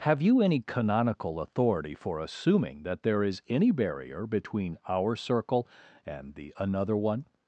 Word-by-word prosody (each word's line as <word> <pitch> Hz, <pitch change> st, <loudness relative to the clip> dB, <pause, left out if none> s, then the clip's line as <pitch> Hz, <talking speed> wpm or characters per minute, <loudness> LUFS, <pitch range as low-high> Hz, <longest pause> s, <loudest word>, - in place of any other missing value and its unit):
Have 155 Hz, -1 st, +3 dB
you 230 Hz, -, +6 dB
any 170 Hz, -, +4 dB
canonical 110 Hz, -7 st, 0 dB
authority 100 Hz, -, 0 dB
for 80 Hz, -, -6 dB
assuming 80 Hz, -1 st, 0 dB
that 90 Hz, +2 st, -6 dB
there 105 Hz, -2 st, +2 dB
is 100 Hz, -1 st, -3 dB
any 190 Hz, -, +4 dB
barrier 75 Hz, -, -2 dB
between 105 Hz, -5 st, -4 dB
our 95 Hz, +5 st, +1 dB
circle 120 Hz, +1 st, 0 dB, 0.4 s
and 70 Hz, -1 st, -11 dB
the 75 Hz, 0 st, -16 dB
another 95 Hz, +2 st, -1 dB
one? 110 Hz, +5 st, -1 dB
105 Hz, 150 wpm, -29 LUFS, 90-120 Hz, 0.4 s, you